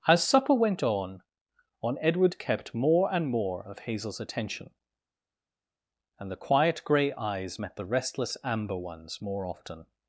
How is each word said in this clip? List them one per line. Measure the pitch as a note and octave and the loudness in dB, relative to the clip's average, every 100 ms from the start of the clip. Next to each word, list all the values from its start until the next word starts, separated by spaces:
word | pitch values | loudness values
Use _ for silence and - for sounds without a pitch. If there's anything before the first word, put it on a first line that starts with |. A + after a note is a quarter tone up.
| - | 8
As | F3 | 6
supper | - C4+ C4+ | 8 4 6
went | C4 A3+ F#3 | 4 4 2
on | B2+ G2+ F#2 F#2+ _ _ _ _ _ _ | 0 0 -2 -10 _ _ _ _ _ _
on | A#2 C#3 | -4 0
Edward | D#3+ E3+ F#3 - | 0 4 2 2
kept | - A2 - | -2 -2 -2
more | A#2 C#3 E3 G3 | -2 2 4 2
and | F#3 D3 | 0 0
more | A#2+ F#2+ F2+ G2+ | 0 -2 -4 -8
of | G2 | -12
Hazel's | - G#2+ G#2+ - | -6 -6 -6 -8
attention, | G#2+ - G#2+ - - _ _ _ _ _ _ _ _ _ _ _ _ _ _ _ | -8 -6 -6 -8 -12 _ _ _ _ _ _ _ _ _ _ _ _ _ _ _
and | G2 | -10
the | F#2 | -10
quiet | - C#3 E3 E3 | 0 2 2 0
grey | - D3 C#3+ | 0 2 2
eyes | - G#2+ G2 F#2+ - | -2 -4 -4 -6 -6
met | G2 - | -8 -6
the | F#2+ | -2
restless | B2+ - - A#2+ - | -2 -2 -4 -6 -4
amber | B2 A2+ G#2 F#2 | -4 -2 -2 -4
ones | F2+ E2 E2 - | -6 -10 -12 -8
more | G2+ G2 F#2 | -6 -4 -6
often. | E2+ - E2 - _ | -8 -10 -14 -14 _